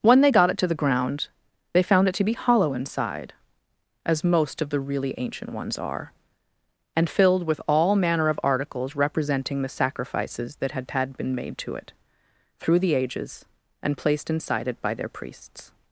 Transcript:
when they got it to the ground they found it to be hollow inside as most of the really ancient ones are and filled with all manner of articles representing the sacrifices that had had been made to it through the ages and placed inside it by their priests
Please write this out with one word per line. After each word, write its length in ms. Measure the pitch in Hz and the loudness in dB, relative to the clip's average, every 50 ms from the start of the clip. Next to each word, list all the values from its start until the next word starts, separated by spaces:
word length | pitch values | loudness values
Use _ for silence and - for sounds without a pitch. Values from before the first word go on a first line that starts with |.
| - | 8
when 180 | 214 254 262 | 8 8 8
they 100 | 277 285 | 8 6
got 180 | 240 208 180 180 | 6 6 4 4
it 80 | 180 | 2
to 100 | - - | 0 0
the 140 | 170 165 151 | -2 0 0
ground 460 | 151 139 127 123 127 135 139 147 - - _ _ _ _ _ _ _ _ - | 2 2 2 2 0 -2 -4 -6 -8 -12 _ _ _ _ _ _ _ _ 2
they 100 | 180 185 | 2 4
found 240 | - 196 185 190 | 6 4 4 4
it 80 | 190 185 | 2 2
to 80 | - 190 | 0 -2
be 100 | 208 233 | -2 -2
hollow 400 | - - - 240 226 180 147 135 | -2 0 2 4 4 4 2 0
inside 600 | - 135 135 - 139 120 101 73 76 69 - - _ _ _ _ _ _ _ _ _ _ _ _ _ _ | -4 -6 -6 -4 -4 -4 -4 -4 -8 -10 -12 -16 _ _ _ _ _ _ _ _ _ _ _ _ _ _
as 200 | - 165 156 - | -2 -2 0 2
most 360 | 175 175 165 151 143 - - | 2 2 2 2 0 -2 -6
of 120 | 147 143 | -4 -2
the 80 | 143 143 | -2 -4
really 340 | 135 139 139 139 135 135 - - | -2 -2 -4 -2 -2 -4 -4 -4
ancient 340 | 127 120 - - - - | -6 -6 -6 -8 -10 -8
ones 260 | 113 107 85 101 - | -6 -6 -6 -6 -6
are 360 | - 87 73 67 - - 156 _ _ _ _ _ _ _ _ _ _ _ _ _ _ _ _ _ | -6 -6 -4 -6 -6 -8 -10 _ _ _ _ _ _ _ _ _ _ _ _ _ _ _ _ _
and 140 | 165 170 | -2 -2
filled 400 | 160 - - 196 185 185 185 175 | 0 2 4 4 4 4 2 0
with 120 | 160 156 - - | -2 -2 -2 0
all 280 | - 151 156 165 185 208 | 0 2 2 4 2 2
manner 340 | 202 185 170 170 165 156 156 | 2 2 2 2 2 2 0
of 100 | 156 - - | 0 0 0
articles 500 | 139 135 127 143 _ - 127 127 135 139 | 0 2 0 -2 _ -4 -4 -4 -4 0
representing 680 | 135 143 143 - 165 147 143 143 135 131 - 143 139 135 | 0 0 0 0 -2 0 0 0 -2 -2 -2 -4 -4 -4
the 120 | 131 - | -4 -2
sacrifices 840 | - 139 131 - - 127 - - 107 104 - - - 120 127 147 | -2 -2 -2 0 -4 -6 -4 -2 -4 -4 -4 -4 -6 -6 -8 -4
that 120 | _ 139 131 | _ -6 -4
had 220 | - 139 131 - | -4 -6 -8 -4
had 260 | - 135 131 135 131 | -2 -2 -2 -2 -4
been 160 | - 131 131 131 | -6 -4 -4 -4
made 240 | 123 131 76 - | -4 -4 -6 -8
to 160 | - - 123 67 | -8 -8 -8 -8
it 200 | 55 - - _ _ _ _ _ _ _ _ _ _ _ _ _ _ | -8 -10 -14 _ _ _ _ _ _ _ _ _ _ _ _ _ _
through 180 | - - 170 | 0 2 2
the 160 | 175 185 180 151 | 2 4 2 2
ages 520 | 131 131 123 - - 135 131 - - - _ _ _ _ _ _ _ | 0 0 -2 -4 -8 -8 -8 -12 -18 -20 _ _ _ _ _ _ _
and 160 | - 143 143 | -4 -4 -4
placed 320 | - - 151 151 147 - - | 0 0 0 0 0 -2 -4
inside 380 | 160 160 - - 127 110 117 | -4 -4 -2 -4 -4 -2 -2
it 120 | 123 117 _ | -6 -6 _
by 120 | - 104 113 | -4 -4 -4
their 160 | - 85 - | -4 -6 -8
priests 600 | - - - 64 - - - - _ - - - _ _ _ _ | -8 -10 -12 -12 -12 -14 -20 -20 _ -20 -20 -20 _ _ _ _